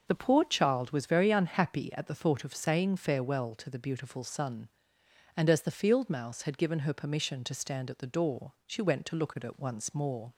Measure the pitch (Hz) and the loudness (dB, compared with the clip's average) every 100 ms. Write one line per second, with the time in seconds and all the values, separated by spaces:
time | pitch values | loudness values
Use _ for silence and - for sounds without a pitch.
0 | _ 180 - 277 - - 151 127 123 147 | _ -2 6 6 6 4 4 4 0 -2
1 | - 170 202 214 170 - 175 - 120 - | 2 4 6 4 2 2 2 0 -4 -8
2 | - 147 170 139 135 - - 160 190 185 | -8 0 2 2 -2 -4 0 2 2 0
3 | - 139 127 139 120 110 - 127 135 131 | 0 0 0 -2 -2 -8 -10 -8 -6 -6
4 | 127 131 120 - 139 113 113 _ _ _ | -6 -10 -8 -6 -4 -6 -12 _ _ _
5 | _ _ _ - 160 156 - - 202 247 | _ _ _ 2 6 6 2 0 4 4
6 | 247 135 117 120 - 139 160 160 147 143 | 2 -6 -6 -6 -8 -2 -2 0 -2 -4
7 | 147 151 - 135 120 139 - 135 127 - | -4 -4 -4 -6 -8 -8 -6 -6 -6 -8
8 | 127 165 170 120 - _ _ - 190 135 | -6 0 0 -2 -10 _ _ -2 2 0
9 | - 165 151 - 120 - 135 110 - 147 | -2 -2 -2 -4 -10 -6 -6 -4 -6 -4
10 | 143 123 113 | -2 -4 -8